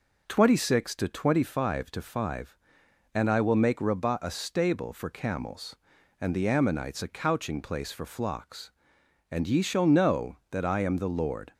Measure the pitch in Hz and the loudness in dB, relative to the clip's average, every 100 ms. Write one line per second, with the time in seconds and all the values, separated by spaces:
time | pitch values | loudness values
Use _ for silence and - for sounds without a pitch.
0 | _ _ - - 226 214 - 123 - - | _ _ -2 6 6 6 4 2 2 -6
1 | 92 - 147 156 131 - 127 71 64 - | -6 0 2 2 0 -2 -2 -2 -4 -10
2 | - 120 101 65 64 _ _ _ _ _ | -8 -6 -4 -6 -10 _ _ _ _ _
3 | _ 107 110 110 110 113 117 123 107 98 | _ 0 2 2 4 4 4 2 -2 0
4 | 117 120 87 - - 175 175 170 60 - | -2 -2 -6 -8 -6 0 0 -2 -6 -8
5 | 90 - 117 78 57 - - - _ _ | -10 -6 -6 -4 -8 -10 -16 -18 _ _
6 | _ _ 95 87 98 139 123 78 67 - | _ _ -2 0 0 2 2 0 -6 -8
7 | 87 - 156 165 - 76 - 76 69 - | -10 -4 -2 -2 -4 -8 -6 -6 -6 -10
8 | 80 - 113 67 - - - _ _ _ | -12 -6 -4 -6 -12 -20 -20 _ _ _
9 | _ _ _ 85 82 143 190 190 175 151 | _ _ _ -4 0 0 0 2 6 6
10 | 180 73 62 - _ 95 87 101 95 92 | 6 0 -4 -12 _ -4 -2 0 0 0
11 | 95 87 78 57 52 | -2 -2 -2 -4 -10